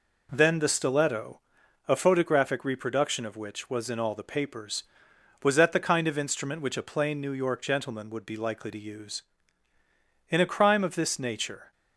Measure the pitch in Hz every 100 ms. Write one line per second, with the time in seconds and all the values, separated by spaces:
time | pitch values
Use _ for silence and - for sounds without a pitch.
0 | _ _ _ 127 156 165 151 - 139 135
1 | 156 110 123 - _ _ _ _ - 135
2 | 180 175 165 151 131 131 135 131 127 127
3 | 147 - 113 110 104 - - 127 120 117
4 | 113 104 - 147 139 113 104 - - _
5 | _ _ _ _ 139 139 165 185 - 170
6 | 160 147 143 - 139 160 131 127 - 156
7 | 147 147 139 135 131 123 - 139 139 107
8 | 107 110 101 110 113 110 110 107 104 107
9 | 104 - _ _ _ _ _ _ _ _
10 | _ _ _ 165 175 - 208 208 185 170
11 | 160 - 123 107 - 98 - _ _